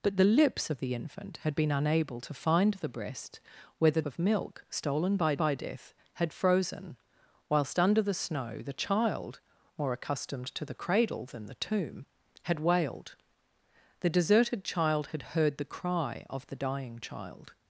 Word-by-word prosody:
But 200 Hz, -1 st, +1 dB
the 190 Hz, -, +8 dB
lips 235 Hz, -, +5 dB
of 145 Hz, -, -3 dB
the 125 Hz, -2 st, -2 dB
infant 160 Hz, +9 st, -9 dB
had 155 Hz, -, 0 dB
been 155 Hz, 0 st, +1 dB
unable 145 Hz, -3 st, +1 dB
to 140 Hz, -, -9 dB
find 170 Hz, +9 st, +3 dB
the 195 Hz, -, -5 dB
breast, -, -, -8 dB, 0.4 s
where 160 Hz, -1 st, +6 dB
the 160 Hz, +1 st, +1 dB
of 145 Hz, -, -6 dB
milk, 200 Hz, +4 st, 0 dB
stolen 160 Hz, +7 st, 0 dB
by 155 Hz, -6 st, +2 dB
by 150 Hz, 0 st, +2 dB
death, 140 Hz, -, -8 dB, 0.2 s
had 170 Hz, -3 st, -1 dB
frozen, 185 Hz, -1 st, +1 dB, 0.5 s
whilst 150 Hz, +2 st, +1 dB
under 205 Hz, +5 st, +6 dB
the 200 Hz, -1 st, 0 dB
snow 130 Hz, -10 st, -4 dB
the 140 Hz, -, -7 dB
child, 210 Hz, +10 st, -1 dB, 0.4 s
more 140 Hz, -5 st, 0 dB
accustomed 130 Hz, 0 st, -5 dB
to 150 Hz, -, -5 dB
the -, -, -9 dB
cradle 210 Hz, -, +1 dB
than 120 Hz, -4 st, -11 dB
the -, -, -12 dB
tomb, 200 Hz, -9 st, -3 dB, 0.4 s
had 170 Hz, -3 st, 0 dB
wailed. 170 Hz, -3 st, 0 dB, 0.9 s
The 175 Hz, -, +3 dB
deserted 205 Hz, +6 st, +4 dB
child 155 Hz, -4 st, +1 dB
had 155 Hz, -3 st, -8 dB
heard 150 Hz, -3 st, +3 dB
the 145 Hz, -, -4 dB
cry 170 Hz, -7 st, -3 dB
of 135 Hz, 0 st, -7 dB
the -, -, -8 dB
dying 135 Hz, -3 st, -4 dB
child. -, -, -11 dB
155 Hz, 170 wpm, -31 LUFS, 140-185 Hz, 0.9 s, the